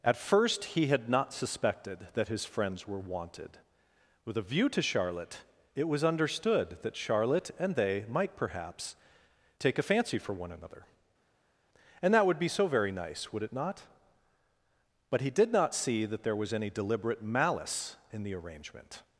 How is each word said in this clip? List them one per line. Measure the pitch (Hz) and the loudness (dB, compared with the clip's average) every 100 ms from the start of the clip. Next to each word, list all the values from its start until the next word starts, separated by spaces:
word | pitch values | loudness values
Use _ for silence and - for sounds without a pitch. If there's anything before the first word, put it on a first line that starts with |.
At | 117 123 | 2 2
first | - 202 233 - | 4 4 4 0
he | - 165 147 | -2 0 4
had | 139 117 | 2 4
not | 127 139 | 0 0
suspected | - 123 - 110 - - 92 92 | -4 -6 0 0 0 -8 -12 -6
that | - 104 | -2 0
his | 107 | -2
friends | - - 101 92 - | -4 -2 -2 -2 -8
were | 98 | -8
wanted | 95 90 85 - 82 - _ _ _ _ _ _ | -6 -6 -8 -12 -14 -16 _ _ _ _ _ _
with | - 110 | -6 -4
a | |
view | 95 151 269 | 0 2 2
to | - | 2
Charlotte; | - 113 90 87 85 - - _ _ | 0 0 0 -4 -10 -14 -18 _ _
it | 131 | -4
was | 160 147 | 0 2
understood | 165 165 151 - 220 202 85 87 | 2 2 0 0 2 2 0 -4
that | 110 | -8
Charlotte | - - 107 117 160 - - | -6 0 2 4 2 -2 -4
and | 185 | -2
they | 139 98 98 107 | 2 2 0 -2
might | 147 196 | -2 -2
perhaps | - 110 90 85 - - - - _ _ _ _ _ | -4 -4 -4 -10 -10 -12 -14 -20 _ _ _ _ _
take | 139 127 | 2 2
a | |
fancy | - 208 240 104 | 2 2 2 -2
for | - | -4
one | 95 87 | -6 -6
another; | 80 85 - - _ _ _ _ _ _ _ _ _ - - | -10 -14 -16 -20 _ _ _ _ _ _ _ _ _ -20 0
and | 180 | 6
that | 220 190 | 6 6
would | 160 | 4
be | 170 | 2
so | - 196 | 2 4
very | 127 101 | 4 2
nice, | 95 85 73 - | -2 -6 -8 -8
would | 107 | -6
it | 107 | -4
not? | 127 165 - - _ _ _ _ _ _ _ _ _ _ _ _ | -4 -6 -6 -18 _ _ _ _ _ _ _ _ _ _ _ _
But | 127 | -2
he | 139 | 0
did | 135 233 | 2 4
not | 226 160 | 4 2
see | - - 113 107 | 0 0 0 0
that | 107 | -2
there | 113 107 | -2 -2
was | 104 | -2
any | 110 104 | -2 -2
deliberate | 101 101 113 113 117 | -2 -2 0 -2 -4
malice | 107 120 160 110 78 - - - _ | -2 2 2 0 -6 -8 -8 -14 _
in | 110 | -10
the | 101 | -6
arrangement. | 92 85 78 73 - - - _ | -8 -10 -14 -16 -18 -18 -20 _